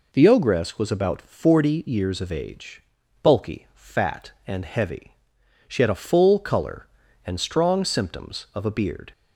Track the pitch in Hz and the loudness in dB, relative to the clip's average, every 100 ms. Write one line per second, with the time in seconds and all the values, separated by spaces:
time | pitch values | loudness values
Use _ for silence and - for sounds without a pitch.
0 | _ - 175 247 127 87 85 - 104 98 | _ 4 6 6 4 0 -2 -6 -4 -2
1 | 92 - _ - 165 160 147 156 147 110 | -2 -4 _ -2 4 4 2 -2 -4 -2
2 | 95 95 92 80 52 52 - - _ _ | -2 -4 -6 -8 -8 -14 -20 -20 _ _
3 | _ _ 160 123 - - _ _ - - | _ _ 4 4 0 -14 _ _ -6 -2
4 | 92 - - _ - 95 85 120 92 73 | -2 -6 -18 _ -10 -8 -6 -4 -4 -6
5 | - _ _ _ _ _ _ - 117 101 | -14 _ _ _ _ _ _ 0 0 0
6 | - 175 185 202 - 107 67 50 _ _ | 0 4 4 2 0 -4 -4 -12 _ _
7 | _ _ - 90 - 160 170 190 185 - | _ _ -10 -8 -4 0 0 0 -2 -4
8 | 92 - - - - 104 104 104 95 - | -4 -8 -14 -16 -12 -6 -4 -2 -4 -6
9 | - _ _ | -16 _ _